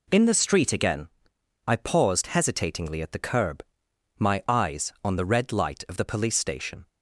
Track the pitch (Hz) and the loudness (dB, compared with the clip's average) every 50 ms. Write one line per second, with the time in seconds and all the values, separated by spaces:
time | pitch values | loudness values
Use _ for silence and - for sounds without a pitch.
0 | _ _ 185 202 226 233 220 - - - 202 190 135 - - - - 95 76 71 | _ _ 4 6 6 6 4 2 2 4 4 4 4 2 0 0 0 0 0 -2
1 | 76 - _ _ _ _ _ _ _ _ _ _ _ - 117 - _ - - 170 | -6 -14 _ _ _ _ _ _ _ _ _ _ _ -2 -2 -2 _ 0 2 4
2 | 139 101 90 - - - - 175 165 131 - - - 82 - - 85 78 80 80 | 4 4 2 0 -2 0 0 0 0 0 -2 -2 -4 -4 -4 -6 -6 -6 -4 -6
3 | 80 - - - - - - 123 107 82 71 - - _ _ _ _ _ _ _ | -6 -6 -8 -8 -6 -2 0 0 0 0 -4 -10 -16 _ _ _ _ _ _ _
4 | _ _ _ _ 110 101 101 98 - - 120 123 104 80 71 76 - - _ _ | _ _ _ _ 2 2 2 2 0 0 2 2 2 0 -2 -6 -8 -8 _ _
5 | - 101 95 90 90 90 117 120 123 - 110 101 85 73 69 _ - - 92 - | -4 -2 0 0 0 0 0 0 0 -2 -2 -2 -2 -2 -4 _ -14 -10 -4 -4
6 | 101 - - 107 107 117 - - - - 71 67 - - - - - _ _ _ | -4 -4 -2 -2 -2 -2 -2 -2 -2 -4 -6 -6 -8 -10 -10 -12 -20 _ _ _